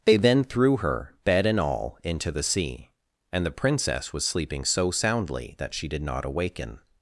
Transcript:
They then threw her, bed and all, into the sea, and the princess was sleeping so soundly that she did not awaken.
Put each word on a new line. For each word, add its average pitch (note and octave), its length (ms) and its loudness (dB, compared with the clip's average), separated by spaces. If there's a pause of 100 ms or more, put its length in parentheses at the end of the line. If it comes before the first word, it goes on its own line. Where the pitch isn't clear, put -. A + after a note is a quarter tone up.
They A2 120 8
then A#2+ 260 6
threw C3 340 2
her, C2 360 -2 (100)
bed F#2+ 220 4
and A2 140 2
all, C2 440 -2
into E2 280 -4
the D2 120 -4
sea, D2 460 -4 (420)
and F2+ 140 -2
the D#2+ 60 -2
princess - 640 -2
was D#2 120 -4
sleeping C#2+ 400 -4
so F2+ 260 0
soundly F2 680 -4
that - 160 -8
she - 140 -6
did D2+ 140 -4
not C2+ 220 -4
awaken. C2+ 540 -6 (240)